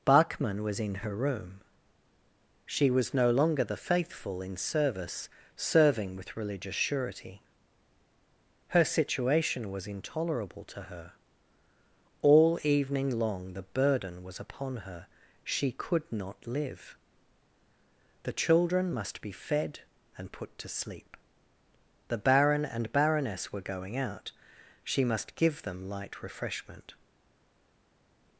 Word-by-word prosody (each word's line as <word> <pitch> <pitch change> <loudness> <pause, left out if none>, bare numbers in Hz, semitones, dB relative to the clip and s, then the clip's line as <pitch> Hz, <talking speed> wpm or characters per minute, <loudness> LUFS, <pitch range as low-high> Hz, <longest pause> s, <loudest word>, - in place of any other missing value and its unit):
Bachmann 135 -7 +5
was 105 -2 -2
in 105 -3 -2
her 100 +1 -5
room, 110 -7 -3 1.0
she 140 -2 +3
was 125 -2 +2
no 125 -3 +5
longer 145 +4 +4
the - - -5
faithful 175 - -2
in 95 0 -7
service 120 - -1 0.3
serving 125 - +4
with 95 0 -11
religious 100 -3 -5
surety. 125 -8 -2 1.3
Her 175 -2 +7
situation 135 -6 +1
was 95 -1 -6
intolerable 105 - -4
to - - -11
her. - - -13 1.1
All 155 +3 +8
evening 140 -4 +1
long 95 -5 -3
the 95 - -7
burden 95 -6 0
was 90 0 -10
upon 135 -2 -7
her, 95 -5 -11 0.4
she 135 -3 0
could 165 +4 -2
not 100 +1 -7
live. 140 +3 -5 1.3
The - - -4
children 175 +2 +3
must 105 -8 -5
be 105 - -7
fed 150 +10 -2 0.4
and - - -10
put - - -12
to - - -9
sleep. - - -6 0.9
The 120 - -1
Baron 145 +6 +5
and 115 -4 -5
Baroness 140 -10 +2
were 100 - -6
going 95 +4 -6
out, 125 -8 -4 0.5
she 135 - +1
must 115 -3 -2
give 165 -2 +2
them 90 +1 -7
light 100 0 -8
refreshment. - - -8
120 Hz, 120 wpm, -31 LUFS, 100-145 Hz, 1.3 s, All